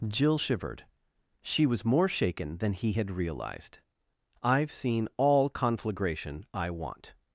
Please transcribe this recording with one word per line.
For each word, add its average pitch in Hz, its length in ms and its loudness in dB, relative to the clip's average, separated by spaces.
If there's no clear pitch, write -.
Jill 139 320 2
shivered. 87 500 -2
She - 240 2
was 113 200 0
more 156 220 4
shaken 87 500 -2
than 101 180 0
he 104 200 -2
had 101 180 -2
realized. 69 680 -6
"I've 139 280 2
seen 117 360 0
all 139 320 4
conflagration 95 1040 -2
I 87 160 -2
want." 80 460 -8